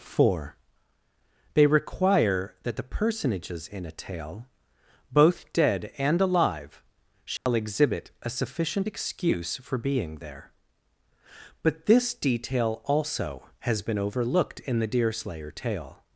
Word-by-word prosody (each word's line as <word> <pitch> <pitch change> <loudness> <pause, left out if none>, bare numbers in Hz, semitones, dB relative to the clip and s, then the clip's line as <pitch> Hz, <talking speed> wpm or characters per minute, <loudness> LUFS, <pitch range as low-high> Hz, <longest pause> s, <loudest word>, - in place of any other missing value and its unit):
Four, - - +1 1.0
They 150 -1 +8
require 145 - +2
that 120 -3 -3
the - - -5
personages 125 - -2
in 95 -2 -9
a 80 - -9
tale, 90 +8 -9 0.6
both 155 +4 +5
dead 160 -3 +2
and 150 +6 +2
alive, 85 - +1 0.4
shall 125 - -2
exhibit 115 +5 +1
a 120 - -4
sufficient 165 - -2
excuse 170 - -2
for 130 -1 -5
being 115 - -2
there. 75 -3 -13 1.1
But 160 0 0
this 240 +2 +6
detail 120 - -1
also 145 - -2
has 110 -4 -1
been 110 -3 -2
overlooked 120 - 0
in 120 -4 -1
the 110 - +1
Deerslayer 110 -10 -2
tale. - - -6
120 Hz, 120 wpm, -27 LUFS, 95-155 Hz, 1.1 s, They